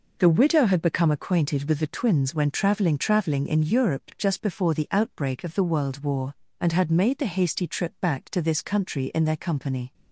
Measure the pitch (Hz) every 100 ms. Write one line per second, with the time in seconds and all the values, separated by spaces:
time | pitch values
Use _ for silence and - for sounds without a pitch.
0 | _ _ 175 160 294 330 220 180 160 -
1 | 165 151 - 175 147 139 147 151 156 -
2 | 247 156 135 156 147 - 202 208 185 147
3 | - 214 175 139 139 156 156 233 233 135
4 | - - 196 - 202 - 175 156 151 196
5 | 220 - 139 131 170 - 175 160 139 135
6 | 143 135 131 - - _ 175 165 165 165
7 | 214 269 226 170 180 - 175 - 170 _
8 | 180 135 - 180 160 156 - 208 185 139
9 | 131 165 156 156 - 147 139 131 123 _
10 | _